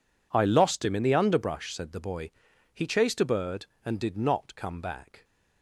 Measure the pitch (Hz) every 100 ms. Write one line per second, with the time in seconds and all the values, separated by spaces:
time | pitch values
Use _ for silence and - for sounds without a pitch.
0 | _ _ _ 117 101 123 185 - 110 98
1 | 127 139 208 165 104 76 - - 82 92
2 | 98 87 80 _ _ _ _ - 165 208
3 | 240 - 151 107 90 98 - _ 117 110
4 | 113 98 127 123 - - 95 87 90 67
5 | - - _ _ _ _